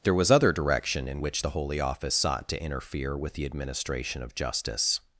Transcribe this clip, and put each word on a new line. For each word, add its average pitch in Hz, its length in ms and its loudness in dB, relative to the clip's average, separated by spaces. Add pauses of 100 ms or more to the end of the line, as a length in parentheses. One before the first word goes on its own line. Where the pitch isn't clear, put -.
There 95 120 4
was 90 160 6
other 139 200 8
direction 71 560 0
in 69 140 -4
which 73 240 -2
the 76 80 0
Holy 73 300 -2
Office 67 340 -2
sought - 380 -2
to - 120 -4
interfere 69 540 -4
with 73 160 -4
the 73 140 -4
administration 67 760 -6
of 62 120 -10
justice. - 680 -2 (200)